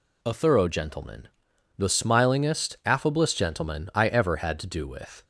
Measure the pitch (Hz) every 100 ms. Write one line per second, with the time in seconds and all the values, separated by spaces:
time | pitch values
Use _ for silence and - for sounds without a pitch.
0 | _ _ 120 113 160 127 90 82 78 -
1 | - 55 - _ _ _ _ - 95 -
2 | 113 117 127 135 147 156 - - 113 135
3 | 156 147 160 - 90 80 78 78 98 104
4 | 110 120 90 78 85 80 92 82 69 65
5 | - -